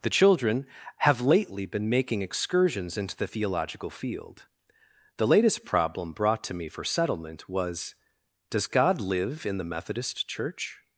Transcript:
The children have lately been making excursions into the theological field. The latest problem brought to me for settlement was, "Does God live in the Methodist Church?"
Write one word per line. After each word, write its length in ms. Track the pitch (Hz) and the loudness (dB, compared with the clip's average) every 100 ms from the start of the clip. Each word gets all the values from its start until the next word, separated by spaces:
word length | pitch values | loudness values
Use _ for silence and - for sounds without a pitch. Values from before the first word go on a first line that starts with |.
The 80 | 110 | -2
children 560 | - 196 170 120 123 - - - _ | 4 6 6 2 0 -4 -16 -18 _
have 240 | - 120 | 4 4
lately 440 | 123 185 - 98 | 4 4 2 -8
been 240 | 95 104 107 | -6 -2 2
making 320 | 123 127 107 | 2 2 -2
excursions 760 | 95 - - 180 180 110 90 104 | -2 -4 0 2 2 2 -4 -4
into 180 | 98 | -6
the 120 | - | -4
theological 680 | 101 110 104 90 80 - 85 | -4 -2 -2 -2 -4 -6 -10
field. 560 | - 131 85 80 - - _ _ _ _ _ _ - | -6 -6 -6 -10 -18 -20 _ _ _ _ _ _ -2
The 100 | 110 | 6
latest 380 | 175 233 - | 6 6 2
problem 480 | - 87 80 92 85 | 0 2 2 -2 -8
brought 300 | 80 104 110 | 0 0 0
to 80 | - | -4
me 160 | 90 82 | -8 -8
for 160 | - | -8
settlement 640 | - - 170 87 80 80 - | -4 -2 0 -2 -6 -12 -6
was, 460 | 92 90 85 - - _ _ _ _ _ | -2 -2 -4 -8 -12 _ _ _ _ _
"Does 180 | 107 - | -4 0
God 340 | 131 147 185 | 2 2 2
live 440 | 95 92 98 151 | 0 0 0 -4
in 120 | 104 98 | -6 -4
the 80 | |
Methodist 640 | 85 82 - 107 123 - - | -4 -6 -6 -6 -4 -6 -8
Church?" 500 | - 135 - - - _ | -6 -6 -6 -12 -12 _